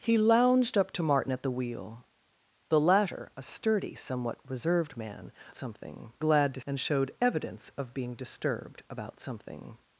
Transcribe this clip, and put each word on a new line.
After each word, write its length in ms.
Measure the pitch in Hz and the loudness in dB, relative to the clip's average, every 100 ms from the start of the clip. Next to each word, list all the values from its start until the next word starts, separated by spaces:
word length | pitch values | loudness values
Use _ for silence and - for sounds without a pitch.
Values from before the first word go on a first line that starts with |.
He 140 | - 226 | 4 4
lounged 600 | 214 226 247 254 240 208 | 6 6 6 6 4 2
up 100 | 190 | 0
to 100 | - | 0
Martin 280 | 160 139 - | 2 2 2
at 140 | 131 | -2
the 80 | 131 | -2
wheel. 540 | 127 123 113 95 113 _ _ _ _ _ _ _ | -2 -4 -4 -8 -12 _ _ _ _ _ _ _
The 100 | 156 | 4
latter, 540 | 156 196 202 - - | 6 4 2 -4 -12
a 80 | - | -14
sturdy, 520 | - - 220 214 - | -14 -2 0 0 -2
somewhat 440 | - - 127 120 - - | -8 -4 -2 -2 -6 -8
reserved 480 | 131 160 175 151 | -4 0 0 0
man, 380 | - 110 104 92 - - | -6 -8 -8 -14 -16 -20
something 600 | - 127 - - - 113 _ | -10 -10 -8 -12 -12 -14 _
glad 360 | 156 151 139 | 2 4 4
to 60 | 127 143 | -2 -6
and 120 | 139 | -4
showed 360 | - 143 135 - | 0 0 0 0
evidence 480 | 247 170 107 101 - | 0 0 -6 -10 -12
of 200 | - 123 | -8 -8
being 180 | 131 123 | -6 -6
disturbed 720 | 120 123 - 147 120 - - - | -8 -10 -4 -2 -2 -6 -16 -12
about 280 | 117 107 - | -10 -10 -10
something. 600 | - 113 - 76 117 113 _ | -10 -10 -10 -12 -14 -16 _